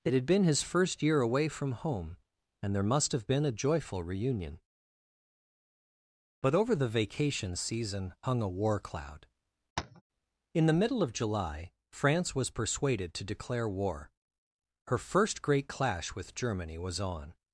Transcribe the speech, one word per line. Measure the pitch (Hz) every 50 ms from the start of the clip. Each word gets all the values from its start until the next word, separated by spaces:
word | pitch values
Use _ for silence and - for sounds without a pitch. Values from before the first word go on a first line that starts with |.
| _
It | 123 127
had | 131 127
been | 139 180 202 196
his | 165 143 - -
first | - - 175 185 175 - - 147
year | 151 160 143
away | 123 113 120 139 156
from | 156 - - 143 139 120
home, | - - 165 131 95 82 80 87 - _ _ _ _ _ _ _ _
and | - 101 101
there | 98 98 104
must | 127 151 151 -
have | - 127 101
been | - 131 143 151
a | 147
joyful | 113 98 - 135 165 160 123 - 101 92
reunion. | 85 85 95 95 110 135 127 101 85 73 76 - _ _ _ _ _ _ _ _ _ _ _ _ _ _ _ _ _ _ _ _ _ _ _ _ _ _ _ _ _ _ _ _ _ _ _ _
But | - 135 143
over | 185 226 247 226
the | 147 135
vacation | 117 107 117 107 - - - 147 143 - - - 92 90
season | - - - 113 117 117 101 95 98 95 90 - _ -
hung | 131 127 120
a | 107 95
war | 90 92 107 110 107 98
cloud. | - - - 87 73 71 76 78 - _ _ _ _ _ _ _ _ _ _ - - - - - _ _ _ _ _ _ _ _ _ _ _
In | 170 160
the | 160 156 170
middle | 208 240 277 233 175
of | 123
July, | 104 - 123 107 107 104 90 80 76 76 85 - _ _ _ _
France | - - - 139 151 175 180 - -
was | 135 123 -
persuaded | - - 113 - - - 143 139 127 95 92 85 -
to | - 101 95
declare | 104 - - - 123 120 117
war. | 110 95 95 101 95 80 73 76 - _ _ _ _ _ _ _ _ _ _ _ _ _ _ _
Her | - 127
first | 117 - - - 180 214 208 - -
great | - - 143 139 139
clash | - - - 135 127 95 85 - - -
with | - - - -
Germany | - 123 120 104 92 85 80 80
was | 82 90 92 85 90
on. | 101 92 87 78 71 78 - _ _ _